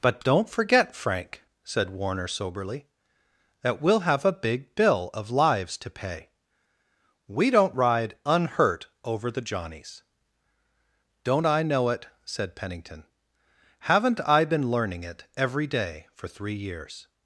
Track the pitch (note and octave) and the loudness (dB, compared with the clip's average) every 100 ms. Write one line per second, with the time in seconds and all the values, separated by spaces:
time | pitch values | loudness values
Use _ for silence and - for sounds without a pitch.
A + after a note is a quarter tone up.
0 | B2+ - C3 D3+ A3 - G#3+ B3 - - | 2 0 2 2 2 -4 2 2 2 -4
1 | A#2 F#2 - - _ _ - - F#2+ F#2+ | -2 -2 -6 -18 _ _ -4 -2 -2 -2
2 | G2 F#2 F2+ - F#2+ F#2 F#2+ C3+ _ _ | -4 -2 -4 -6 -6 -6 -8 -10 _ _
3 | _ _ _ _ _ _ B2 A#2 D#3 A3 | _ _ _ _ _ _ -4 0 2 4
4 | E3+ C#3 G3 F3+ A2+ B2+ - - G#3+ G#2 | 2 2 2 0 -2 -2 -4 2 4 4
5 | F2+ A2 G#2 B2+ D#3 A2 F#2 - - - | -2 -8 -2 2 4 2 -2 -8 -12 -10
6 | G2 D#2+ - _ _ _ _ _ _ _ | -8 -8 -12 _ _ _ _ _ _ _
7 | _ _ - G#2+ A#3+ A#3+ F#3+ B2 B2 A#2 | _ _ -8 0 4 4 4 4 4 4
8 | A2+ - - E3+ E3+ - B2 E2+ - _ | 0 -6 0 2 2 2 2 2 -10 _
9 | - A2+ A#2 A2+ A2+ G2 E2 D#2+ - - | -6 -4 -4 -4 -6 -6 -6 -12 -18 -20
10 | _ _ _ _ _ _ _ _ _ _ | _ _ _ _ _ _ _ _ _ _
11 | _ _ - C#3 D#3+ D3+ D#3+ C3+ B2 A#2+ | _ _ 0 2 2 0 2 2 2 -2
12 | - _ - - F#2+ - F#2+ F2 - D#2 | -8 _ -12 -8 -8 -6 -10 -10 -12 -18
13 | - _ _ _ _ _ _ _ - F#3 | -18 _ _ _ _ _ _ _ 2 2
14 | B3+ A3+ - D3+ D#3 D#3 B2+ A#2+ A2 F2 | 2 0 4 4 4 0 0 0 -2 -4
15 | F2 E2+ - - C3 C3+ D3 C3 F#2 D#2 | -10 -14 -14 -4 -2 -2 -2 -2 -2 -6
16 | - - - - G#2 G#2 G2+ E2+ D2 - | -18 -14 -14 -8 -8 -6 -6 -10 -12 -18
17 | - _ | -20 _